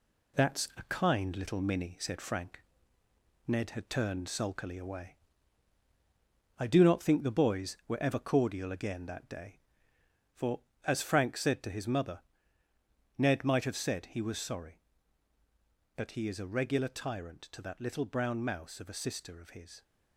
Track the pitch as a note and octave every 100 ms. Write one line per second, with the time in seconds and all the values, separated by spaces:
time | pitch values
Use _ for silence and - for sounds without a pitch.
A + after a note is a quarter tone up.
0 | _ _ _ - C#3 - - - - -
1 | F3+ A#2 F#2+ F2+ F2+ G2+ G2 F#2 F2 F2+
2 | - F2+ - G2 F2+ - _ _ _ _
3 | _ _ _ _ - A#2 A2+ A#2 - C3+
4 | G#2+ F#2 F2+ - G#2 F#2+ F#2+ F2+ F2+ F#2
5 | F2+ _ _ _ _ _ _ _ _ _
6 | _ _ _ _ _ - A#2+ E3 E3+ E3+
7 | - D3 C#3 A2+ C3 F#2+ F#2+ - - -
8 | C#3 B2+ - C#3+ A#2+ G2 F#2 F#2+ A2 F2+
9 | F2+ F#2 - E2+ G2 - _ _ _ _
10 | _ _ _ - B2+ B2 _ _ - C#3
11 | - D#3 B2+ - D3+ B2 - G2 G#2+ C3+
12 | C3+ E2+ _ _ _ _ _ _ _ _
13 | _ - C#3 C3+ C3+ C3 C3 - - F#2+
14 | - A#2+ G#2+ G#2+ - G#2 E2 - _ _
15 | _ _ _ _ _ _ _ _ _ -
16 | A2 - A2 G2 F#2 A2+ B2 C3+ C3 -
17 | C3+ G#2+ E2+ D#2+ - - F#2+ - A#2+ D3+
18 | B2 B2 B2 A#2 B2 F2+ - - - -
19 | - - - E2+ E2+ F2 E2+ - _ _
20 | _